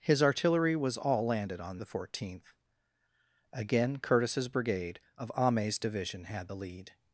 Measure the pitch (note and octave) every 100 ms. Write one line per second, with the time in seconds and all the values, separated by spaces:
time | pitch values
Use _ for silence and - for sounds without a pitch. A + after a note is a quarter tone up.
0 | - C#3+ D3 C3+ F3 E3 E3 D#3+ C3+ B2
1 | C#3+ A#2+ A#2 A2+ G2+ F2+ F2+ F2+ - -
2 | F2+ - G2+ F2+ - _ _ _ _ _
3 | _ _ _ _ _ - G#2 A#2 B2 C#3
4 | - B2 A#2+ - B2 C3 A#2 F#2+ F2 -
5 | _ - A2+ - B2+ A#2 G#2+ - A2+ G#2
6 | F2+ F#2 F2+ G#2+ F#2 G2 F#2+ F#2 F#2 _
7 | _